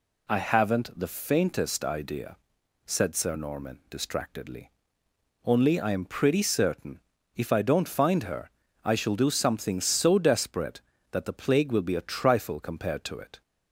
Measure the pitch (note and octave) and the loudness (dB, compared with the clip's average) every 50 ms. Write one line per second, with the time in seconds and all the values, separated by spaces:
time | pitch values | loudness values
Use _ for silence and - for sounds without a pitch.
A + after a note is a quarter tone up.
0 | _ _ _ _ _ - A2 G2 - - - A2+ A2 G2+ A#2 A#2+ A#2+ - - F2 | _ _ _ _ _ -2 -2 -2 0 4 4 4 4 4 2 0 -2 -4 -6 -6
1 | F2+ F2 - - - - C#3+ D#3+ F3+ F3+ - - E2+ D2+ - - C#2 C2+ D2+ D2+ | -6 -6 -6 -12 -4 0 0 2 2 0 0 -2 -2 -2 -2 -4 -4 -4 -4 -4
2 | D2 - D2+ C2+ A#1+ - - _ _ _ _ _ _ _ _ _ _ - - - | -6 -6 -8 -8 -8 -12 -14 _ _ _ _ _ _ _ _ _ _ -8 0 0
3 | G#2+ F2 - - - F2+ D#2+ D#2+ D2+ D2 D2 C#2+ C#2 C2 B1+ - _ _ - D2+ | 0 0 0 -2 -2 -2 -4 -4 -6 -8 -8 -8 -10 -12 -14 -18 _ _ -10 -10
4 | - - - C#2+ - - _ C#2 B1+ B1+ B1 A#1+ C2 _ _ _ _ _ _ _ | -8 -4 -4 -4 -4 -4 _ -14 -12 -12 -14 -14 -16 _ _ _ _ _ _ _
5 | _ _ _ _ _ _ _ _ _ A#2+ A#2+ A#2+ B2+ D3 E3 F3 - G#2+ G2+ F#2 | _ _ _ _ _ _ _ _ _ 2 4 6 6 4 4 2 0 0 -2 -2
6 | F2+ - - - - C#3+ D#3 G3 G3+ - - - G#2+ F2 D2 - - C#2+ C2+ - | -2 -6 -2 2 2 4 4 4 0 0 2 2 2 2 0 -4 -10 -14 -14 -14
7 | _ _ _ _ _ _ _ - A#2+ - A#2+ G#2+ G2+ A2+ D3 F#3 F3 - - - | _ _ _ _ _ _ _ -6 -2 0 2 2 4 2 2 2 2 -2 0 2
8 | C#3 D#3+ F#3+ E3+ A2 F2 D2+ A#1 - - _ _ _ _ _ _ _ G#2+ A2+ G#2+ | 2 2 2 0 -2 -4 -8 -8 -10 -14 _ _ _ _ _ _ _ 0 0 0
9 | - A#2 G#2 G2+ B2+ D3 C#3+ - - C3+ A2+ A2 - A2+ F#2+ F#2 - - - - | 0 -2 0 2 2 2 2 2 0 0 0 0 -2 -4 -4 -2 -2 -2 -2 2
10 | - E3 F#3 G3+ E3 D3+ A#2+ - - - - F2+ D2+ B1 - - _ _ _ _ | 4 4 4 6 4 4 4 4 0 -4 -4 -6 -6 -6 -8 -14 _ _ _ _
11 | _ _ - F#2 - - F#2 - - - C3 C#3+ D3+ C#3 A#2 G#2+ F2+ F2+ F2+ E2+ | _ _ -6 -6 -4 -4 -10 -4 0 2 4 4 4 2 0 0 0 0 -2 -2
12 | - - - - - C3 B2+ A2 - - D#2 D2+ - - E2 D#2+ - F2+ D2+ - | -4 -6 -8 2 4 4 4 4 0 -4 -8 -8 -8 -10 -10 -6 -4 -6 -6 -4
13 | _ - D#2+ A#1 - _ - - _ _ _ _ _ _ | _ -10 -10 -10 -12 _ -20 -20 _ _ _ _ _ _